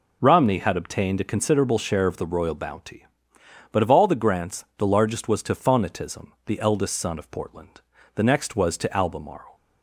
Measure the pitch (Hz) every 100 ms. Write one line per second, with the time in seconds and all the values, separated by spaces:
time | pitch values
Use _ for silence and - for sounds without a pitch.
0 | _ _ 127 170 117 90 110 90 85 -
1 | 95 95 98 104 - 143 131 110 - 101
2 | 92 - 82 87 82 78 73 76 - -
3 | _ _ _ _ - - - 107 107 147
4 | 202 139 110 92 85 - - - 104 101
5 | 110 113 - 104 - 120 - 127 90 -
6 | 78 - - _ - 104 107 104 95 -
7 | 92 78 - - - 80 80 - _ _
8 | _ - 110 147 - 110 87 - - 98
9 | 90 78 73 73 - _ _ _